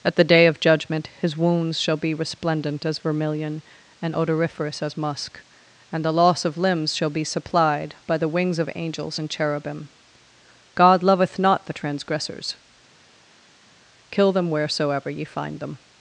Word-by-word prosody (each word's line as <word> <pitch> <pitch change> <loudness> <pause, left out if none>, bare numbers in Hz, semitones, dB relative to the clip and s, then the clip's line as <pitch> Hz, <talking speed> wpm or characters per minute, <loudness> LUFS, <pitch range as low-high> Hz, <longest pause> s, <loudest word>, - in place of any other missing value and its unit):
At - - 0
the 175 - +7
day 170 0 +8
of 160 -3 +1
Judgment 160 -1 +2
his 170 -4 -2
wounds 165 -1 +1
shall 160 -1 +1
be 160 +1 -2
resplendent 155 -1 -4
as 155 -1 -1
vermilion, 155 0 -3 0.4
and 165 -1 -4
odoriferous 160 -2 -2
as 150 -1 -5
musk; 150 -2 -6 0.5
and 160 -1 -3
the 160 - +2
loss 175 +1 +4
of 165 -2 -3
limbs 170 -4 +1
shall 160 -2 -1
be 155 +1 -3
supplied 155 -2 0
by 165 - +1
the 160 0 -1
wings 180 +1 0
of 165 -4 -1
angels 160 -1 -6
and 155 -1 -6
cherubim... 150 -1 -4 0.9
God 180 0 +8
loveth 185 -1 +3
not 190 0 +3
the - - -6
Transgressors; 150 0 -5 1.6
kill 200 -1 +4
them 180 -4 0
wheresoever 150 -2 -1
ye 145 - -7
find 75 - -8
them." - - -10
160 Hz, 155 wpm, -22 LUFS, 150-170 Hz, 1.6 s, day